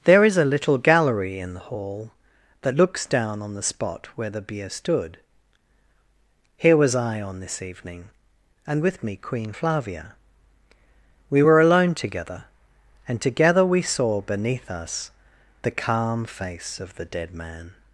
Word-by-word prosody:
There 195 +5 +9
is 215 -4 +4
a 165 - +5
little 145 0 +2
gallery 125 - +4
in 90 -1 -9
the 90 - -13
hall, 100 +3 -10 0.5
that 130 -1 -2
looks 180 +6 +3
down 110 -6 -2
on 105 0 -10
the 100 - -10
spot - - -4
where 115 -2 -6
the 105 +1 -8
bier 100 -1 -10
stood; - - -4 1.4
here 165 -1 +7
was 140 -4 +4
I 115 -3 -2
on 95 -2 -10
this 95 0 -8
evening, 90 -1 -14 0.6
and 150 0 -2
with 185 -2 -1
me 105 -4 -6
Queen 110 +1 -7
Flavia. 120 - -4 1.2
We 140 0 +5
were 160 +1 +8
alone 175 +1 +6
together, 90 - -8 0.6
and 120 -3 -5
together 165 +8 +5
we 180 -1 +2
saw 110 -10 0
beneath 110 +5 -4
us 85 -3 -7 0.5
the - - -1
calm 115 0 -2
face 90 -6 -9
of - - -13
the - - -9
dead 85 +1 -9
man. 85 +2 -14
115 Hz, 155 wpm, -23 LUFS, 95-150 Hz, 1.4 s, There